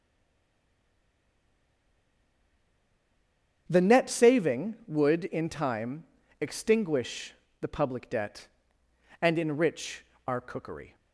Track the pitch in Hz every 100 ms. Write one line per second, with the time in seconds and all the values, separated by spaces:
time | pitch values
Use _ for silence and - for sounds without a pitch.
0 | _ _ _ _ _ _ _ _ _ _
1 | _ _ _ _ _ _ _ _ _ _
2 | _ _ _ _ _ _ _ _ _ _
3 | _ _ _ _ _ _ - 175 185 247
4 | - - 240 262 160 120 196 214 - 151
5 | 147 170 165 165 160 147 143 110 120 147
6 | - _ _ _ 147 - - 220 180 143
7 | 113 - - - _ _ 151 - 139 127
8 | - 117 104 - - _ _ _ _ _
9 | _ - 170 165 160 143 160 - - -
10 | _ _ - 123 - 135 - 78 71 _
11 | _